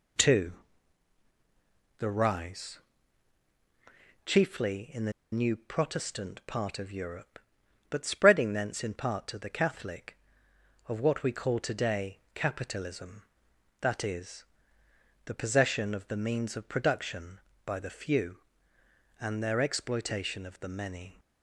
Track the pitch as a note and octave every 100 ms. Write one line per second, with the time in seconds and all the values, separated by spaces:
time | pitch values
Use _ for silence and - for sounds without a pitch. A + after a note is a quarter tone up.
0 | _ - - A#2 F2 - _ _ _ _
1 | _ _ _ _ _ _ _ _ _ _
2 | A2 G#2 A2 F#2 E2+ F#2+ - - _ _
3 | _ _ _ _ _ _ _ _ - -
4 | - _ - G3 F#3 - A2 G2 - B2
5 | A2 - _ A2+ A#2+ A2 _ - D3+ D#3+
6 | - - F#2+ G2 - A#2+ G2+ - G2 G2
7 | F2 F2 - - _ _ _ _ _ C#3+
8 | - - - F3+ A2 G#2 G#2 - A2+ -
9 | C3 G#2 - G#2+ G#2 - D#3+ - F#2+ E2+
10 | - - _ _ _ _ _ _ - A2
11 | C#3 - C3 - C3 A#2 - G#2+ A#2 G#2
12 | G2 - _ - D3+ - B2+ G2+ F2+ F2
13 | F#2 G2+ _ _ _ _ _ _ C3 A#2
14 | G#2+ F2 F#2 - - _ _ _ _ _
15 | _ _ - A2 A2+ C3+ B2+ - G#2 G2+
16 | - G#2 A2 A#2 A#2 - - B2+ D3+ A#2+
17 | - F#2 E2+ F#2+ _ _ - G2 F#2+ -
18 | - C#3 F2+ F2+ _ _ _ _ _ _
19 | _ _ A2 G#2+ A2 A2+ C#3+ - - A#2+
20 | - G#2+ F#2 G2 F#2 - F#2+ F#2+ G2+ F2+
21 | F2+ - _ _